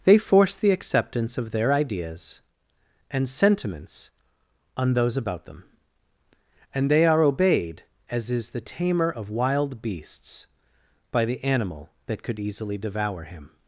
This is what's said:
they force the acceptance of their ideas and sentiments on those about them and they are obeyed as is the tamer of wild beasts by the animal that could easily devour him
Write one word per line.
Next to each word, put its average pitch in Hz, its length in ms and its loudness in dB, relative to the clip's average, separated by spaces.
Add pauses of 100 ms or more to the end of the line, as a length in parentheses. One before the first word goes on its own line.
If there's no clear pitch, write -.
they 196 140 8
force 196 420 4
the 202 140 2
acceptance 120 640 -2
of 113 140 -4
their 113 220 0
ideas 92 680 -4 (720)
and 135 180 -2
sentiments 110 800 0 (680)
on 127 160 2
those 120 240 2
about 104 280 -4
them - 200 -18 (1080)
and 139 160 0
they 156 160 6
are 160 160 4
obeyed 139 640 2 (260)
as 120 220 -4
is 120 200 -2
the 120 100 -6
tamer 175 500 -2
of 104 180 -8
wild 131 540 -2
beasts - 640 -8 (640)
by 117 140 2
the 123 180 -4
animal 104 500 -2 (140)
that 113 160 -4
could 110 160 -6
easily 104 400 -4
devour 101 460 -4
him 80 260 -14 (160)